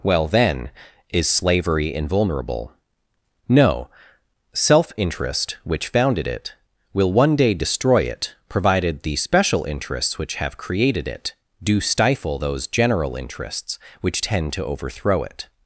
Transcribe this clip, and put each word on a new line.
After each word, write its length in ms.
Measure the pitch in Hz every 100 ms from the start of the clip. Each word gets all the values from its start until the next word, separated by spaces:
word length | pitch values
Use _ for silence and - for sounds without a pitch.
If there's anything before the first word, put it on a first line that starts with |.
Well, 240 | 101 87 78
then, 440 | 110 117 67 57 - - _ _
is 180 | 87 82
slavery 640 | - 90 90 85 78 78
invulnerable? 800 | 69 76 98 104 71 60 58 58 _ _ _ _ _ _ _ -
No; 420 | 127 123 60 - - - _ _ _ _
self 380 | - - 151 170 -
interest, 600 | 92 - 65 - - -
which 240 | 90 80 -
founded 400 | 117 135 95 64
it, 260 | 58 - - _ _ _
will 180 | 98 95
one 240 | 98 147
day 180 | 147 123
destroy 500 | 90 78 - 131 120
it, 320 | 64 - - - _
provided 540 | 104 95 95 87 76
the 120 | 78
special 480 | 73 - 180 202 87
interests 520 | - 71 - 65 - -
which 180 | 78
have 220 | - 73 -
created 500 | - 95 131 98 69
it 260 | 58 - _ _ _
do 160 | 98 104
stifle 600 | - - 117 139 80 69
those 300 | 73 69 -
general 480 | - 120 98 71 64
interests 600 | 62 - 64 - - - - -
which 220 | 92 -
tend 320 | - 101 76
to 120 | 98
overthrow 580 | 67 69 67 - 104 92
it. 240 | 52 - - _